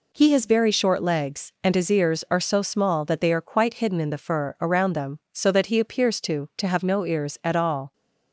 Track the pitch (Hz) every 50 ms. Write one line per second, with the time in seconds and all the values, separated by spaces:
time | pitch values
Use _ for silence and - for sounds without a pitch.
0 | _ _ _ - 285 302 294 269 220 208 226 226 226 214 202 - - 190 180 -
1 | - 175 170 156 143 139 143 - - - _ _ - 190 175 185 175 170 208 202
2 | 175 165 160 160 - _ - 180 - - 202 202 196 - - 208 202 196 170 156
3 | 151 151 165 156 - 165 165 165 - - - 214 226 240 - - 233 214 185 165
4 | 156 151 147 143 - - 170 151 143 139 - _ 170 165 180 180 190 190 170 151
5 | 139 135 143 - _ _ _ - - 196 185 196 190 - 226 220 220 _ - -
6 | 254 233 214 - - - 160 147 143 - _ - 208 185 180 170 180 180 190 208
7 | 180 165 165 156 147 143 - - - 165 165 170 170 165 151 135 135 139 _ _
8 | _ _ _ _ _ _